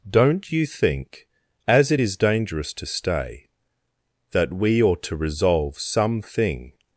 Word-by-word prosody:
Don't 145 - +3
you 160 0 +1
think, 70 - -3 0.4
as 135 +4 +6
it 150 -3 +3
is 105 -7 0
dangerous 105 -8 0
to - - -10
stay, - - -4 0.8
that - - 0
we 110 +5 +2
ought 90 - +2
to 80 - -6
resolve 75 -1 0
some 110 0 0
thing 100 - -3
105 Hz, 140 wpm, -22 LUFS, 80-115 Hz, 0.8 s, as